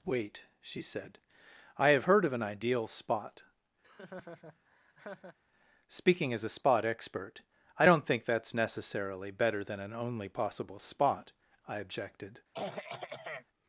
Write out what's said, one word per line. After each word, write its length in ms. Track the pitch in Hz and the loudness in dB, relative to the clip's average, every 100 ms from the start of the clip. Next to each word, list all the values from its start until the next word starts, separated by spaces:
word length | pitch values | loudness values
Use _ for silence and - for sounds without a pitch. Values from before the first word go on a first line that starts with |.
"Wait," 420 | - 127 104 - - _ | -2 -2 -4 -12 -20 _
she 220 | - - | -12 -8
said. 380 | - 107 98 - _ _ - - - - | -6 -6 -8 -20 _ _ -20 -20 -18 4
"I 120 | 135 | 6
have 180 | 139 | 6
heard 200 | 165 208 | 6 6
of 80 | 170 | 6
an 100 | 123 | 0
ideal 440 | 104 104 117 127 113 | -2 -2 0 0 0
spot." 560 | - - 113 117 - - _ _ _ _ - 190 185 175 165 160 _ _ _ _ _ 208 190 180 _ _ _ _ _ _ | -6 -2 -2 -2 -16 -20 _ _ _ _ -20 -16 -14 -14 -18 -20 _ _ _ _ _ -14 -14 -18 _ _ _ _ _ _
"Speaking 460 | - - 180 139 | 2 4 4 0
as 100 | 113 | -2
a 60 | 110 | -2
spot 340 | - 143 117 | 2 4 4
expert, 600 | 113 113 - 101 98 - _ _ _ - | 4 -2 -6 -6 -10 -16 _ _ _ 4
I 80 | |
don't 220 | 160 165 | 6 6
think 200 | - 120 | 2 -2
that's 300 | - 113 - | 2 -2 0
necessarily 760 | 117 113 - - 113 98 95 98 | -2 -2 -2 -4 -4 -6 -6 -10
better 340 | 98 113 104 | 0 0 0
than 160 | 101 101 | -6 -8
an 120 | 98 | -8
only 360 | 117 120 120 98 | -6 -6 -4 -6
possible 500 | - 107 - 104 98 | -2 -2 -4 -10 -6
spot," 540 | - - 139 92 - _ _ _ - | -8 2 2 2 -8 _ _ _ -10
I 120 | 107 | -8
objected. 600 | 95 - 98 - 98 117 _ - 196 - - - - - 175 143 _ _ | -6 -8 -8 -12 -16 -16 _ -10 -8 -8 -12 -12 -12 -12 -12 -14 _ _